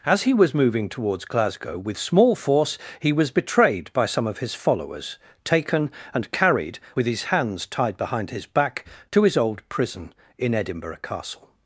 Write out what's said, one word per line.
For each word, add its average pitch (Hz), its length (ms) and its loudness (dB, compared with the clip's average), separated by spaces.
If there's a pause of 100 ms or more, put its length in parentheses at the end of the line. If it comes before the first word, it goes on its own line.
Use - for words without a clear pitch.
As 185 180 2
he 262 100 2
was 196 220 4
moving 117 340 2
towards 104 360 -4
Glasgow 101 520 -2
with 98 200 -6
small 214 380 4
force, 147 440 0 (200)
he 151 140 2
was 151 160 2
betrayed 151 640 2
by 117 140 2
some 117 180 -2
of 107 140 -4
his 120 160 -6
followers, 76 640 -4 (240)
taken, 156 480 0 (200)
and 117 200 -4
carried, 117 480 0 (160)
with 123 100 0
his 117 200 -4
hands 113 420 -2
tied 117 300 -2
behind 107 340 -4
his 104 160 -10
back, - 380 -2 (260)
to 208 120 4
his 190 140 4
old 110 320 0
prison 95 440 -4 (260)
in 120 160 0
Edinburgh 85 480 -4
Castle. - 480 -10 (140)